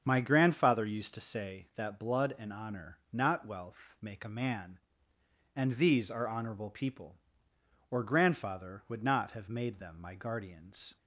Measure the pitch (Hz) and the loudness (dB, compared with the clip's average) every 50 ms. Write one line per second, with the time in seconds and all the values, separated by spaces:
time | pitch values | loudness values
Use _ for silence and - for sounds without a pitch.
0 | _ 131 131 127 123 123 143 151 170 175 156 - - 127 120 113 110 107 104 110 | _ 4 2 2 4 6 8 8 8 8 6 6 6 6 6 4 2 -2 -2 -4
1 | 104 - - 117 - - - 113 101 95 95 95 92 _ _ - 110 107 101 101 | -4 -6 -8 -8 -8 -6 -6 -6 -6 -6 -8 -12 -14 _ _ -6 -6 -6 -6 -6
2 | 110 113 123 127 139 139 - - 110 104 101 92 - 110 104 92 80 78 90 _ | -2 0 2 2 2 0 -2 -6 -10 -10 -8 -8 -8 -8 -8 -8 -10 -14 -18 _
3 | _ _ - 117 131 147 175 - - 104 101 92 90 90 - - - - - _ | _ _ -2 2 2 2 2 2 -4 -8 -8 -8 -8 -12 -16 -20 -20 -20 -16 _
4 | - 107 98 - - 113 104 117 127 131 120 101 90 90 92 90 _ _ _ _ | -10 -10 -10 -10 -10 -8 -4 -2 -2 -2 -2 -4 -6 -12 -18 -20 _ _ _ _
5 | _ _ _ _ _ _ _ _ _ _ _ 139 131 131 123 113 165 175 139 123 | _ _ _ _ _ _ _ _ _ _ _ 0 0 0 2 4 4 6 6 4
6 | 107 101 113 113 120 110 113 117 113 113 107 101 107 101 - - 135 131 - - | 2 -2 -4 -4 -4 -2 -2 -4 -4 -6 -6 -6 -8 -10 -6 -4 -4 -4 -4 -6
7 | 90 76 82 _ _ _ _ _ _ _ _ _ _ _ _ _ _ _ 127 123 | -16 -18 -18 _ _ _ _ _ _ _ _ _ _ _ _ _ _ _ -2 -2
8 | 113 101 135 160 180 180 156 - - 101 95 92 92 90 95 101 _ - 117 107 | 0 4 4 6 6 6 4 2 -4 -6 -6 -8 -10 -12 -14 -14 _ -8 -8 -2
9 | 110 135 135 123 101 - - 117 98 92 113 120 120 120 110 92 95 87 80 82 | 2 2 4 2 2 -2 -8 -12 -10 -6 -6 -4 -4 -4 -4 -6 -14 -14 -12 -12
10 | 87 90 95 98 - 117 113 117 101 92 87 80 82 95 101 - - - - _ | -10 -12 -12 -8 -6 -6 -6 -6 -6 -10 -14 -16 -18 -16 -14 -14 -14 -14 -16 _
11 | _ | _